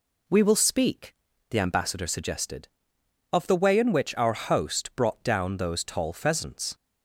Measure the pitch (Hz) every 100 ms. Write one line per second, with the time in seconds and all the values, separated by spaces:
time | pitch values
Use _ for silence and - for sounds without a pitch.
0 | _ _ _ 196 202 214 - - 254 -
1 | - _ _ _ _ 110 92 92 87 92
2 | 87 - 82 82 - 80 - _ _ _
3 | _ _ _ 175 - 185 196 196 240 156
4 | - - 117 110 - 147 76 - - -
5 | 113 - - 104 92 95 87 82 - -
6 | 80 - 151 160 67 - - - _ _